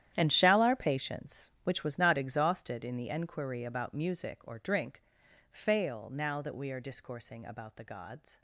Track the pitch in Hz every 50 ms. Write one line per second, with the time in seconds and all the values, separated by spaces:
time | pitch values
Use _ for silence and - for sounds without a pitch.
0 | _ _ _ - 165 151 - - 185 180 196 214 226 240 262 - - 156 135 135
1 | - - - - - 143 - - - - _ _ _ 180 180 - - 151 143 -
2 | 180 175 156 139 135 131 127 147 151 165 185 - - - 123 117 117 120 123 123
3 | 123 - 139 160 170 165 - 160 143 131 127 120 120 120 120 127 120 - - 143
4 | 156 180 180 - - 110 - _ - - 117 113 - - 202 180 123 123 - -
5 | _ _ _ _ _ _ _ _ _ _ _ - - 214 214 214 190 147 120 107
6 | 101 101 127 143 151 151 143 143 143 147 - 117 139 139 131 131 123 135 127 -
7 | - - 123 117 - - 117 117 113 - 113 120 110 110 _ - 117 - 107 98
8 | 87 92 120 151 _ - - _